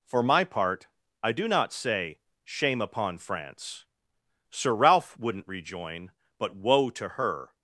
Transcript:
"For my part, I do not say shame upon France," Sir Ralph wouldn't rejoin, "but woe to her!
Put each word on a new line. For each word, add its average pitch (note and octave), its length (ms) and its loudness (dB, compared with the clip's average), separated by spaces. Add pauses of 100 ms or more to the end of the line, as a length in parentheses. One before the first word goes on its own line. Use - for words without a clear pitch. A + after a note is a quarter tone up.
"For B2 180 0
my D3 200 4
part, F#2+ 440 -2 (360)
I A2+ 80 0
do F#3+ 160 -2
not F3 240 2
say F#2 480 -4 (240)
shame C3 380 0
upon G2 360 -2
France," - 680 -10 (640)
Sir - 240 -2
Ralph D3+ 440 4
wouldn't A2+ 300 -4
rejoin, F2 640 -10 (260)
"but G#2 180 -6
woe B2+ 360 4
to G2 180 -8
her! E2 400 -4 (140)